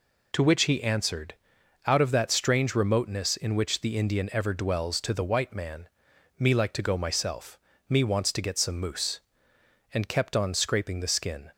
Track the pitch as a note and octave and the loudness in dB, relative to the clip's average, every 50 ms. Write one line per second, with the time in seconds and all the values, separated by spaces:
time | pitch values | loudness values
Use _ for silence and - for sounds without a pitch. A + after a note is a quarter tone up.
0 | _ _ _ _ _ _ - - C#3 D3 E3 - - - C#3+ - A#2 A2+ A2 A2 | _ _ _ _ _ _ 0 2 4 4 4 4 4 0 0 0 0 0 0 0
1 | - - F2+ D#2+ D#2 F2+ - _ _ _ _ _ _ _ _ _ _ B2 C3 C#3+ | 0 -2 -4 -6 -8 -12 -16 _ _ _ _ _ _ _ _ _ _ 2 4 4
2 | D3 B2+ B2 A#2+ A2+ - - - - - B2 C3 C3+ B2 - A#2 G#2 G2+ A2 A#2 | 4 4 4 2 2 2 0 0 2 2 2 2 2 2 2 2 4 4 4 2
3 | B2 G#2+ G2 G2 F2+ - - - - A2 G#2+ G#2 G#2+ - - - - A2+ A2+ G#2+ | 2 -2 -6 -4 -2 -4 -4 -2 -2 -2 0 0 0 0 -2 -2 -2 -2 0 0
4 | G#2+ G#2 G#2 G2+ F#2+ G#2 - A2+ G2+ G#2 F#2+ F2 F#2+ F#2+ F#2 E2+ E2 F2 F2 - | 0 2 2 0 0 0 -2 -2 -2 -2 -2 -2 0 0 0 0 -2 -2 -4 -4
5 | - - A2 G2 F#2 F2+ G#2+ B2+ C3+ - - G#2 E2+ D#2+ D#2 D#2+ F2 - _ _ | -2 -2 -2 -2 0 0 0 0 -2 -2 -6 -8 -8 -8 -10 -12 -14 -18 _ _
6 | _ _ _ _ _ _ _ _ B2+ B2+ B2+ A#2 G#2+ G2+ - - G2+ G#2+ F#2+ F2+ | _ _ _ _ _ _ _ _ 4 4 4 4 2 0 -2 -4 0 0 0 0
7 | E2+ E2+ - - - F#2+ C#2+ A1+ - - - _ _ _ _ _ _ _ C3 C3+ | -2 -2 -2 -2 -4 -4 -6 -8 -12 -18 -20 _ _ _ _ _ _ _ 2 2
8 | C3 G#2 G2+ G2+ G2 - - - F#2 G2+ F2+ - - - F2 F2 F#2 E2+ C#2 - | 2 2 0 0 0 -2 -2 -2 -4 -4 -2 -2 -2 -2 -2 -4 -6 -6 -6 -6
9 | - - - - _ _ _ _ _ _ _ _ _ _ _ _ _ _ - A2+ | -6 -6 -6 -8 _ _ _ _ _ _ _ _ _ _ _ _ _ _ -4 -4
10 | G2+ _ - C3+ C3 - - A2+ G2+ F#2 F2+ - - - A#2+ G#2 G2+ - F#2 F2+ | -4 _ 0 -2 -2 0 0 0 0 0 0 -2 0 0 0 0 0 -2 -6 -4
11 | F2+ F2 - - - F#2 D#2 C#2+ C#2+ D2 - | -4 -2 -4 -4 -4 -6 -8 -8 -14 -18 -20